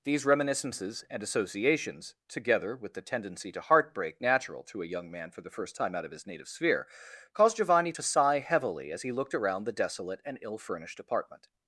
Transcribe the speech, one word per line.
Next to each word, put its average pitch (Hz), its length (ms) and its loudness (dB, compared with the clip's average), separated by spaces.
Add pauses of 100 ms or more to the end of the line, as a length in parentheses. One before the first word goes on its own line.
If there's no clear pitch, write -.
These 143 220 0
reminiscences 139 840 2
and 113 100 -6
associations, 104 920 0 (120)
together 113 480 0
with 110 200 -12
the 92 80 -8
tendency 101 480 -6
to 85 100 -8
heartbreak 98 580 2
natural 123 440 0
to - 180 -8
a 85 60 -4
young 87 240 -6
man 85 180 -10
for 95 120 -14
the 90 100 -14
first - 240 -8
time 98 180 -2
out 87 120 -4
of 78 60 -10
his 78 140 -14
native 82 220 -12
sphere, 151 400 0 (460)
caused 220 240 6
Giovanni 170 340 4
to 151 120 -8
sigh 143 360 4
heavily 98 540 0
as 85 80 -8
he 127 100 -4
looked 131 240 -2
around 101 300 0
the 113 80 -2
desolate 95 500 -2
and 139 180 -8
ill 110 160 -6
furnished - 440 -8
apartment. - 480 -4 (180)